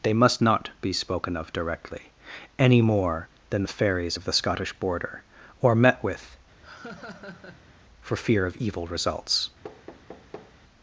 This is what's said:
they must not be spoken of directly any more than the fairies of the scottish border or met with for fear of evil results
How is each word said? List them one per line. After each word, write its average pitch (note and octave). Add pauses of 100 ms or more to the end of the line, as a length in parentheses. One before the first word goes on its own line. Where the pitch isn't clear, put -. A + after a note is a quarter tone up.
they A2
must A#2+
not A2+ (100)
be F#2+
spoken F2
of D#2+
directly - (460)
any B2+
more F#2 (220)
than G2+
the F#2+
fairies F2+
of F2+
the F#2
scottish F#2
border - (400)
or A#2+
met B2
with - (1600)
for -
fear G2+
of F2+
evil F#2
results - (1300)